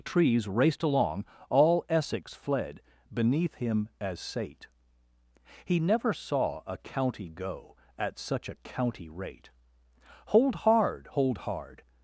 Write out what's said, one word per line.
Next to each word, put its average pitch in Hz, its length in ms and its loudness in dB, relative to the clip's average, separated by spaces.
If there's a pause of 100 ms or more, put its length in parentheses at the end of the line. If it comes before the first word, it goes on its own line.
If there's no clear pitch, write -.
Trees 120 440 2
raced 123 360 2
along, 117 420 0 (240)
all 160 400 4
Essex 156 440 -2
fled 98 480 -4 (320)
Beneath 127 420 2
him 107 340 -2 (100)
as 95 200 -6
sate, - 480 -8 (1000)
He 175 140 0
never 208 340 0
saw 92 520 -2
a 95 120 -6
county 123 520 -4
go 85 460 -10 (220)
At 104 200 -4
such - 320 -6
a - 60 -10
county 117 540 -6
rate! 78 420 -12 (760)
"Hold 240 280 4
hard! 160 560 2
hold 131 280 0
hard! 71 440 -8 (200)